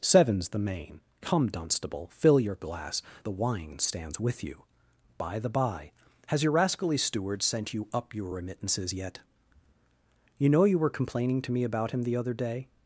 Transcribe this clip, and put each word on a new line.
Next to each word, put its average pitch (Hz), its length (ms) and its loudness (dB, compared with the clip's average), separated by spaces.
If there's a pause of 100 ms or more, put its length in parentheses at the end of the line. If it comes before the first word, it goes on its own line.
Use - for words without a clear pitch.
"Seven's 117 460 6
the 104 100 -4
main. 92 420 -6 (200)
Come, 151 260 4
Dunstable, 80 640 -4
fill 147 280 6
your 104 160 0
glass: 80 480 -8 (220)
the 107 80 -4
wine 92 460 -4
stands 80 380 -6
with 117 280 -4
you. 69 180 -10 (540)
By 90 240 -6
the 120 80 -4
by, 113 420 -2 (360)
has 147 140 0
your 151 120 2
rascally 170 440 2
steward 101 460 -2
sent 110 300 -2
you 107 200 -4
up 117 220 -4
your 98 160 -6
remittances 90 640 -4
yet? 92 280 -8 (1160)
You 139 120 4
know 156 160 6
you 196 120 4
were 156 140 2
complaining 127 520 0
to - 80 -4
me 123 120 0
about 113 300 -2
him 123 100 0
the 120 120 0
other 120 200 -2
day." 120 320 -4 (200)